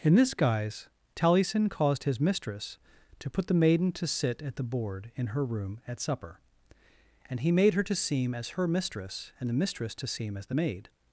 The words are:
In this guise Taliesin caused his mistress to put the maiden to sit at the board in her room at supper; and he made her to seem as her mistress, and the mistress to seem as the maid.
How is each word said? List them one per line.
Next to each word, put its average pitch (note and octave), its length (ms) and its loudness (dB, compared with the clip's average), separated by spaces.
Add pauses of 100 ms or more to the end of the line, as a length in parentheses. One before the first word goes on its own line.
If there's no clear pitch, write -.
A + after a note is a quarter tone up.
In D#3+ 120 8
this B3+ 180 6
guise A2 560 0 (260)
Taliesin F#3+ 540 4
caused C#3+ 360 2
his B2+ 140 0
mistress C3+ 600 -2 (400)
to C3+ 100 -8
put F3+ 160 -2
the - 80 0
maiden E3+ 380 6
to F3 160 -6
sit - 340 -2
at C#3+ 140 -8
the C3+ 80 -4
board A2+ 520 -4
in B2 120 -2
her C3+ 180 -2
room G#2+ 420 -6
at B2 120 -10
supper; G#2+ 400 -6 (920)
and A#2+ 120 -4
he D#3+ 100 2
made F#3 240 4
her G3 80 2
to G#3 100 -4
seem B2+ 400 -2
as A#2+ 160 -8
her F3+ 180 -2
mistress, E3 720 -6
and B2+ 80 -4
the A#2 60 0
mistress B2+ 420 -2
to - 120 -8
seem G#2 300 -6
as G2+ 100 -12
the - 80 -6
maid. C3 360 -2 (240)